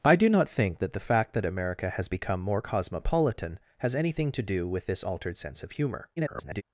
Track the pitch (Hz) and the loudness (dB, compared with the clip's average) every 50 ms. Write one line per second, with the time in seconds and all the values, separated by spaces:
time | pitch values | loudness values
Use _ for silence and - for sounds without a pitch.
0 | - 139 170 175 220 226 220 190 156 - - - 110 95 82 - 98 92 - 98 | 8 6 6 8 6 6 6 4 4 2 2 2 2 2 2 -2 -4 -2 -2 -6
1 | - - 120 110 110 - - 117 98 85 92 92 90 90 90 - - 92 - - | 0 2 2 2 2 2 -2 -2 -2 0 -2 -2 -2 -2 -2 -2 -4 -4 -2 -4
2 | 90 - 92 90 - - 95 90 92 101 101 98 - - - 101 90 - 87 82 | -4 -4 -4 -4 -2 -2 -2 -2 0 0 -2 -2 -2 0 -2 -2 -2 -2 -6 -2
3 | - - - 165 160 131 104 - 92 82 82 - _ _ _ _ - 123 127 143 | 0 2 4 4 4 2 2 -2 -6 -8 -8 -10 _ _ _ _ -2 -2 0 0
4 | 165 170 156 - 156 143 - - 117 98 98 90 87 90 92 92 - - 95 - | 0 0 0 0 -2 0 0 -2 -2 0 0 0 0 0 -2 -2 -2 -2 -4 -2
5 | - 98 92 85 - 90 87 - - 76 65 - - - - - 147 127 - - | -2 -4 -6 -4 -6 -8 -8 -6 -10 -10 -8 -10 -12 -10 -4 -2 -2 -2 -2 -6
6 | - _ _ 165 156 - - - - - - 202 - _ | -10 _ _ -4 -4 -4 -4 -8 -10 -6 -8 -8 -8 _